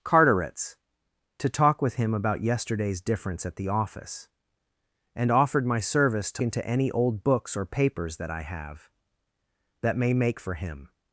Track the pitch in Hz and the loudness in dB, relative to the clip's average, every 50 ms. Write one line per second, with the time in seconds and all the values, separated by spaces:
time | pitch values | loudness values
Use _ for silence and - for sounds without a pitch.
0 | _ - 165 160 160 139 107 92 82 67 _ - - - - _ _ _ _ _ | _ 6 6 8 8 8 6 4 2 -2 _ -10 -12 -12 -12 _ _ _ _ _
1 | _ _ _ _ _ _ _ - - 131 - - 151 147 151 - 143 120 - - | _ _ _ _ _ _ _ -4 -4 -4 0 4 4 4 4 2 -2 -2 0 0
2 | 117 110 110 107 101 110 104 - 101 113 120 117 - - 117 104 107 101 98 87 | 0 0 0 0 0 0 -2 0 0 -2 -2 -2 -2 -4 -2 -2 0 -2 -2 -4
3 | _ - 113 - - 98 87 82 - 90 - - 98 95 101 110 107 - - - | _ -2 -2 -2 -2 -6 -6 -4 -6 -8 -6 -6 -4 -2 -2 -2 -2 -4 -6 -16
4 | - - - - - _ _ _ _ _ _ _ _ _ _ _ _ _ _ _ | -14 -14 -14 -16 -16 _ _ _ _ _ _ _ _ _ _ _ _ _ _ _
5 | _ _ _ 127 120 120 120 127 143 135 - 147 127 123 120 113 104 - - 147 | _ _ _ -2 0 4 4 4 4 4 2 0 0 0 -2 -2 -2 0 2 2
6 | 143 131 110 107 101 - - - 127 117 - 117 - - 120 131 135 123 - 117 | 2 4 2 0 -4 -4 -4 -4 -4 -2 -2 -4 -4 -2 0 0 0 0 0 0
7 | 123 123 113 101 _ 139 135 117 _ - - 101 98 - - 139 139 139 _ - | 0 0 0 0 _ 0 0 0 _ -6 -6 -6 -6 -6 -2 0 0 0 _ -2
8 | 85 82 80 - 85 78 82 80 78 78 90 82 76 73 76 78 - _ _ _ | -6 -6 -6 -8 -8 -8 -8 -8 -8 -10 -10 -10 -10 -12 -14 -16 -20 _ _ _
9 | _ _ _ _ _ _ _ _ _ _ _ _ _ _ _ _ - 117 85 123 | _ _ _ _ _ _ _ _ _ _ _ _ _ _ _ _ -4 -2 0 0
10 | 123 123 123 127 120 120 117 - - 95 87 73 101 85 76 71 67 - _ _ | 0 0 2 2 2 0 -2 -4 -6 -8 -6 -6 -6 -8 -8 -12 -16 -20 _ _
11 | _ _ | _ _